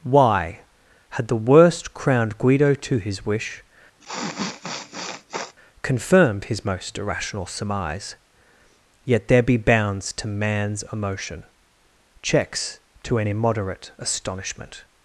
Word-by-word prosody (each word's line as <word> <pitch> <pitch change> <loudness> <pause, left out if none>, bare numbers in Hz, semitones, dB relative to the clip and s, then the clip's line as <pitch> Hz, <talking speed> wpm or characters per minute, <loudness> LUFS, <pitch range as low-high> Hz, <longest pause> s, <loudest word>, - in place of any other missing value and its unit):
Why, 120 - +4 0.5
had - - -5
the 120 - 0
worst 160 +9 +7
crowned 115 -6 0
Guido 140 +4 +5
to 135 -1 -2
his 100 -2 -6
wish, 105 +1 -4 2.2
Confirmed 125 - +4
his 115 -4 -5
most 95 -2 -5
irrational - - -5
surmise, 100 -3 -6 0.9
Yet - - +1
there 125 -1 +7
be 120 0 +3
bounds 105 -3 +2
to - - -6
man's 105 0 -2
emotion, 100 -3 -6 0.8
checks - - -1 0.2
To 120 - 0
an 105 -1 -1
immoderate 105 -3 -2
astonishment. 95 0 -6
110 Hz, 105 wpm, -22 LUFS, 100-125 Hz, 2.2 s, worst